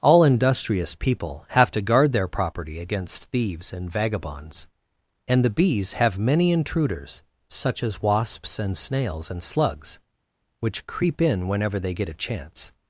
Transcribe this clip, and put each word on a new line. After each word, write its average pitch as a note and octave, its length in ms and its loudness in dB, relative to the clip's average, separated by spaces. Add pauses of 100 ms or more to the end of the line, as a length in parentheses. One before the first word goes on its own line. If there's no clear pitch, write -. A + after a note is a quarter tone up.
All D#3+ 200 8
industrious B2 720 2
people D#2+ 540 -2
have B2+ 220 6
to G#2+ 100 -2
guard B2 300 4
their G2+ 160 0
property E2 520 -4
against F2 500 -6
thieves G2+ 420 -4
and F2+ 180 -6
vagabonds, D#2+ 760 -4 (600)
and B2+ 180 4
the A#2+ 60 4
bees A#2 420 2
have A2 240 2
many D3+ 340 2
intruders, D3 720 -2 (280)
such - 340 -2
as A2 180 -4
wasps G#2+ 560 0
and G2 180 -2
snails G2+ 540 -4
and F2+ 140 -6
slugs, - 560 -2 (600)
which - 260 -4
creep - 340 -2
in G2+ 260 2
whenever G2+ 320 0
they F#2 140 -2
get F#2+ 160 -4
a E2 40 -10
chance. - 580 -8 (180)